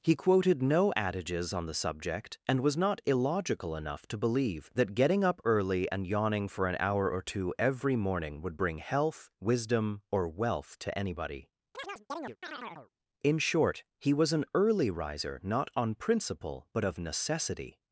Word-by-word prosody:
He 165 -2 +6
quoted 185 -3 +5
no 165 +9 +5
adages 90 -3 -2
on 85 -3 -3
the 80 - -7
subject, 75 - -4
and 130 0 +3
was 145 +1 +3
not 195 +4 +1
illogical 135 - 0
enough 75 -2 -8
to 115 - -6
believe 115 - 0
that 120 -5 +1
getting 180 +11 +5
up 180 -1 +3
early 95 -5 +2
and 95 -1 -3
yawning 105 0 +1
for 95 0 -2
an 90 -1 0
hour 100 0 +2
or 90 - -3
two 95 -2 -3
every 130 +2 +2
morning 90 -9 -2
would 90 -3 -7
bring 85 -1 -1
health, 145 - -1
wisdom, 110 -1 +1
or 95 -4 0
wealth 115 +8 -3
to - - -5
anybody. 95 -3 -6 1.7
In 150 +3 +4
short, - - +2 0.2
he 140 - +4
was 160 +2 +4
an 155 -3 +2
early 205 - +4
riser 75 -4 -5
not - - -1
on 110 -2 0
principle 210 - -2
but - - -1
of - - -1
necessity. 80 -3 -2
110 Hz, 160 wpm, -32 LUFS, 90-140 Hz, 1.7 s, He